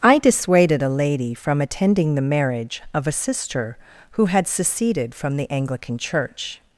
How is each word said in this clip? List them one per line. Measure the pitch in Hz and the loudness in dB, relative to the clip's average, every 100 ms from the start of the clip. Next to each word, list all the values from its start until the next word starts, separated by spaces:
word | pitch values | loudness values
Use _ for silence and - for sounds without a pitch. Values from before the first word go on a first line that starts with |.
I | 233 294 | 6 6
dissuaded | 269 - - 180 175 147 | 6 2 4 4 6 2
a | 135 | 0
lady | 135 147 143 120 | 0 0 0 -4
from | 117 - 143 | -4 -2 0
attending | 143 - 196 196 156 | -2 0 2 2 2
the | 143 | 0
marriage | 135 147 135 120 117 - - | 0 0 0 -2 -6 -10 -6
of | 156 139 | -4 -4
a | |
sister | - - 262 - 131 110 113 - - - | -4 -4 -4 -4 -6 -6 -10 -20 -20 -8
who | - 208 | 0 2
had | 190 175 | 2 0
seceded | - 175 - 233 185 117 | -2 -2 -2 -2 -2 -4
from | - 143 139 | -6 -4 -4
the | - | -4
Anglican | 139 135 127 - 120 | -4 -4 -6 -6 -8
Church. | - 165 123 - - - _ | -4 -4 -4 -8 -12 -12 _